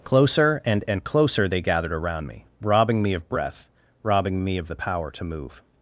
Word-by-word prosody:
Closer 145 +3 +5
and 105 -3 +1
and 100 -3 -2
closer 145 -9 +3
they 90 0 -1
gathered 85 -1 0
around 80 -1 -4
me, - - -15 0.2
robbing 110 +2 +3
me 100 -2 +1
of 85 -2 -7
breath, - - -5 0.4
robbing 100 -2 +1
me 95 0 -2
of 85 -2 -8
the 85 - -9
power 85 -5 -4
to - - -11
move. 80 -4 -10
95 Hz, 195 wpm, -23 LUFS, 85-110 Hz, 0.4 s, Closer